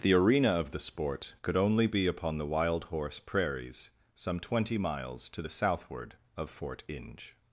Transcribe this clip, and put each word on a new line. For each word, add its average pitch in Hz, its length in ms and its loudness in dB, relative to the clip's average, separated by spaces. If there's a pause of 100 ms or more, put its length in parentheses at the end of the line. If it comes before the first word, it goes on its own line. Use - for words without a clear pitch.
The 98 120 6
arena 101 460 6
of 73 120 -2
the 78 80 -6
sport - 640 -4
could 85 120 0
only 107 300 4
be 104 220 2
upon 80 320 -2
the 76 60 -2
wild 82 400 0
horse 76 340 -6
prairies 67 720 -4 (240)
some 87 240 -4
twenty 113 400 -2
miles 67 500 -4
to - 140 -8
the 76 80 -8
southward 69 680 -2 (220)
of 80 120 -4
Fort 65 380 -10
Inge. 62 480 -12 (180)